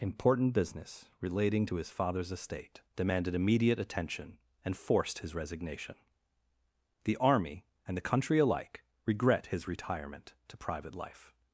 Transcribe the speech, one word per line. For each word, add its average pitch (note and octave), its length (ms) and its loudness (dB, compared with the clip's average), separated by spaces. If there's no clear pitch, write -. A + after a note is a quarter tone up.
Important B2 500 2
business - 560 -2
relating G2+ 480 2
to F#2 140 -2
his D#2+ 120 -6
father's F2+ 420 -2
estate - 500 -10
demanded F#2 380 2
immediate A2+ 460 4
attention, - 580 -6
and G2 140 -4
forced - 440 0
his D#2+ 160 -8
resignation. D#2+ 600 -8
The A2 140 2
army G2 460 2
and F#2 100 -4
the - 120 -4
country C3+ 300 2
alike A2 440 0
regret A2+ 420 4
his F2+ 220 -4
retirement C#2+ 680 -8
to - 80 -18
private D#2 400 -8
life. - 360 -12